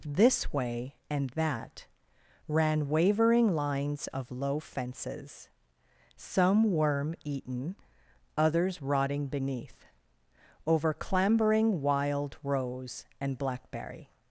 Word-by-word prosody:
This 205 - +4
way 125 0 -3
and 140 -2 -1
that 155 -5 -3 0.6
ran 155 -1 +2
wavering 210 +6 +4
lines 145 -1 -1
of 130 -2 -7
low 140 +3 -2
fences, 125 -4 -7 0.7
some 200 +4 +4
worm 155 -1 +1
eaten, 140 +3 -5 0.6
others 165 +3 +2
rotting 140 +1 0
beneath 135 -2 -5 0.8
over 160 -1 +3
clambering 215 +1 +3
wild 145 0 0
rose 130 -2 -3
and 135 -1 -3
blackberry. 130 -1 -7
145 Hz, 90 wpm, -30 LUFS, 135-165 Hz, 0.8 s, This